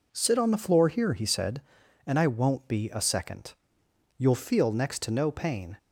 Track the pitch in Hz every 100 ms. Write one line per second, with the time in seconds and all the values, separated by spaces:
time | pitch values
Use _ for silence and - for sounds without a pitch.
0 | _ - - 240 233 220 - 170 165 240
1 | 226 - 107 - 92 131 _ _ _ _
2 | - 139 160 113 131 131 _ 107 107 104
3 | - 101 - - - - _ _ _ _
4 | _ _ 131 123 - 233 120 107 139 -
5 | - 113 151 - 170 113 87 98 _